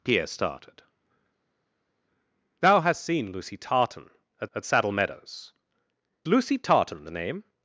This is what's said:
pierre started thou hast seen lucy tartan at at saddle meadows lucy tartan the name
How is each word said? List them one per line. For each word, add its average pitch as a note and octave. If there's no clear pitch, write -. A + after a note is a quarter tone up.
pierre F2+
started -
thou F#3+
hast E3
seen C#3+
lucy F#2
tartan -
at A2
at G#2+
saddle G#2
meadows -
lucy B3+
tartan F2+
the D#2+
name F#2